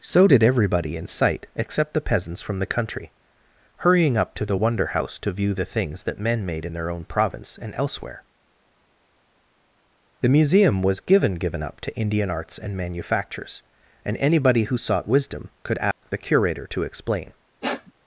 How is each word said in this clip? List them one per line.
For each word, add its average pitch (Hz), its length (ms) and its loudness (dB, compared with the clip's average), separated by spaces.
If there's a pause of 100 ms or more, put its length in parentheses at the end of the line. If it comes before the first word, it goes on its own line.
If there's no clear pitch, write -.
So 190 260 4
did 135 180 8
everybody 95 520 2
in 85 120 -8
sight - 400 0 (100)
except - 360 -2
the 156 140 0
peasants 87 340 0
from 95 180 -4
the 95 60 0
country, 101 460 -6 (640)
hurrying 170 400 4
up 95 180 0
to 113 100 -2
the 101 100 0
Wonder 104 360 0
House - 320 -4
to 95 120 -2
view 101 220 0
the 95 100 -2
things 82 380 -4
that - 160 -6
men 113 260 -2
made 82 220 -4
in 85 80 -6
their 85 180 -4
own 85 140 -6
province - 560 -4
and 110 160 -10
elsewhere. - 480 -6 (2000)
The 123 80 2
Museum 147 540 4
was 95 160 2
given 165 360 2
given 82 280 -4
up - 180 -10
to - 160 -8
Indian 104 320 0
arts 82 300 -6
and 101 180 -6
manufactures, 90 840 -4 (420)
and 110 120 -2
anybody 131 480 4
who 123 120 -4
sought 98 300 -2
wisdom 123 420 0 (140)
could - 160 -2
ask - 300 -4
the 101 80 -2
Curator 87 500 0
to - 160 -4
explain. - 520 -6 (720)